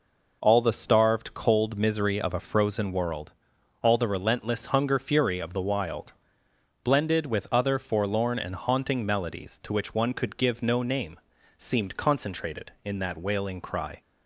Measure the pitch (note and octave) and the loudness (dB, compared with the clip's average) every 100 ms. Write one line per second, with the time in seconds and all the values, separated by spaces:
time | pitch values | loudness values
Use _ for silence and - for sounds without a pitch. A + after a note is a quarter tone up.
0 | _ _ _ _ G#2+ A#2 A#2 - - A2 | _ _ _ _ 6 6 6 0 4 4
1 | A2 A2+ - - - A2 A2 G2+ A2 G#2+ | 6 2 -4 -2 2 2 2 0 0 2
2 | G2+ G2+ F#2 F2+ - G#2+ G#2 A2 G2+ F#2 | 0 0 -2 -4 0 2 2 0 -2 -2
3 | F2 D#2 D2+ _ _ _ _ _ - A#2 | -2 -4 -8 _ _ _ _ _ 2 4
4 | A#2 F#2+ G2 A#2+ A#2 A#2 - C3+ C#3+ C3+ | 2 0 0 0 -2 -4 0 0 2 -2
5 | - D3 A#2 F2+ E2+ F#2+ F#2+ G2+ F2+ D2+ | 2 0 2 -2 -4 -4 -2 -2 -2 -6
6 | - _ _ _ _ _ _ _ - C#3 | -10 _ _ _ _ _ _ _ 2 2
7 | D#3 D#3+ D3 G#2+ - B2 B2+ C3+ - G#2+ | 4 0 0 -4 2 0 2 -2 0 0
8 | G2+ G#2+ A#2+ A#2+ A#2+ F2+ - C3 C3+ C3 | 2 0 0 -2 -6 -4 0 0 0 -2
9 | G#2 G2+ E2+ E2+ - - - G#2 - A2 | 0 0 -2 -8 -12 -16 -2 -2 0 0
10 | A#2+ - G#2+ - B2+ A2+ A#2 B2 B2 C3+ | 0 0 -4 0 0 0 0 0 -2 -4
11 | F2 E2 _ _ _ _ - B2 G2 - | -6 -12 _ _ _ _ -2 0 0 0
12 | D3+ C#3+ G#2 F2+ E2+ D2+ - - G2+ G2 | 0 0 -2 -6 -8 -8 -14 -10 -6 -4
13 | F#2 E2 F#2 G2+ G2 F#2 - F2+ D2+ D#2 | -4 -4 -2 -2 -2 -8 -6 -6 -6 -12
14 | _ _ | _ _